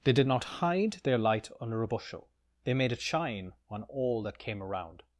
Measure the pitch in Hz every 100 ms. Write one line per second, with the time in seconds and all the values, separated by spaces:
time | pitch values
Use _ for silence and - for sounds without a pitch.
0 | 143 127 135 127 - - 175 180 214 -
1 | 143 123 110 110 - - 117 113 113 113
2 | - - - _ _ _ 123 131 127 120
3 | - 160 160 104 92 - _ 104 - 135
4 | 127 117 107 - - 104 95 95 82 -
5 | _